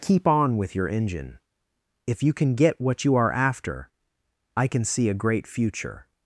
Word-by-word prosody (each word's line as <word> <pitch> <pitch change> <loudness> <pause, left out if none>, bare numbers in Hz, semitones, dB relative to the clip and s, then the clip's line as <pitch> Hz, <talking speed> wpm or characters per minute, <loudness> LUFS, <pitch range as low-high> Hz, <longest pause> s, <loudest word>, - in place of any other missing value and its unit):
Keep 185 -3 +2
on 150 -7 +4
with 100 -3 -4
your 95 -1 -2
engine. 90 - -5 0.7
If 120 +2 -3
you 150 +2 +4
can 145 -7 +1
get 155 0 +3
what 130 +1 -1
you 140 - +5
are 115 -2 +4
after, 125 - -2 0.7
I 125 +2 +3
can 130 -3 -2
see 115 +1 +1
a - - -1
great 110 +1 -1
future. 115 -6 -5
120 Hz, 180 wpm, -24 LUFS, 105-135 Hz, 0.7 s, you